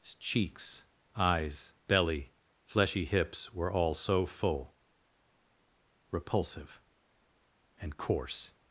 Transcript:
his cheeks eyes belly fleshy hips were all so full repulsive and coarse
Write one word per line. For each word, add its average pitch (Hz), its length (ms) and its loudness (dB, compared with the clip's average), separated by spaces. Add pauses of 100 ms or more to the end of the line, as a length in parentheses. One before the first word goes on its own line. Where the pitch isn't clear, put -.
his - 140 -12
cheeks - 680 -4 (320)
eyes 82 580 0 (140)
belly 82 440 2 (340)
fleshy 98 400 2
hips - 480 0
were 90 180 -2
all 85 220 2
so 95 320 2
full 76 480 -2 (1400)
repulsive - 720 -4 (1000)
and 80 180 -8
coarse - 560 -4 (160)